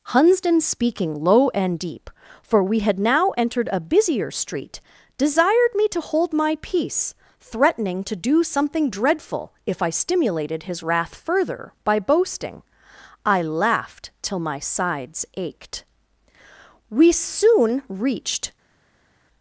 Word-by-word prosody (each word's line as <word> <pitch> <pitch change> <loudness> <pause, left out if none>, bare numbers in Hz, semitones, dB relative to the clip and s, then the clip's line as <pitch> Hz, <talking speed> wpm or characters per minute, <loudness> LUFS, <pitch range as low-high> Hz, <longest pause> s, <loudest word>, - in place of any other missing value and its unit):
Hunsden 340 +5 +4
speaking 190 - 0
low 230 +10 +5
and 185 -6 -2
deep, 170 -2 -10 0.3
for 215 -4 +2
we 215 +4 0
had 205 -2 -1
now 295 - +3
entered 235 0 -1
a 190 - -1
busier 335 - 0
street - - -5 0.4
desired 370 - +3
me 425 +1 +2
to 350 -5 -4
hold 320 +2 -2
my 310 0 0
peace, 360 -3 -1 0.3
threatening 225 - -1
to 195 +2 -6
do 280 - +1
something 295 -1 0
dreadful 270 +9 -3
if - - -4
I 170 -3 -1
stimulated 165 - -1
his 180 -2 -7
wrath 170 0 -2
further 365 +2 -4
by 210 0 +2
boasting. 305 - -1 0.6
I 195 -4 +2
laughed 165 +9 -2
till 195 -3 -4
my 155 -4 -5
sides 160 -2 -2
ached. - - -10 1.0
We 315 +10 +6
soon 335 - +5
reached 235 +7 -4
235 Hz, 125 wpm, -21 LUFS, -, 1.0 s, We